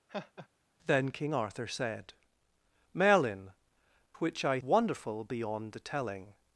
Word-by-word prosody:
Then 135 -1 +3
King 150 +2 -4
Arthur 105 -5 -3
said," - - -5 0.8
Merlin, 125 - +5 0.6
which 165 0 -3
I 135 -3 +2
wonderful 130 - +1
beyond 110 -2 -6
the - - -11
telling." 105 -9 -6
125 Hz, 100 wpm, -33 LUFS, 105-150 Hz, 0.8 s, Merlin